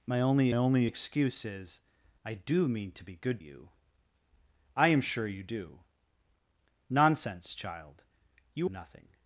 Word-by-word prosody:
My 125 0 0
only 130 +1 +4
only 125 0 +4
excuse 130 +2 -1
is, 95 -6 -10 0.4
I 110 0 -7
do 155 - +1
mean 105 -6 -4
to 90 - -17
be 95 +1 -15
good 120 +5 -4
you.'' 75 -5 -20 1.1
I - - +7
am 155 -4 +6
sure 115 -3 -2
you 100 -2 -7
do.'' 100 -3 -9 1.1
Nonsense, 135 - +3
child, 80 -3 -11 0.5
you 95 - -1
nothing. 95 -2 -16
115 Hz, 135 wpm, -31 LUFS, 95-130 Hz, 1.1 s, I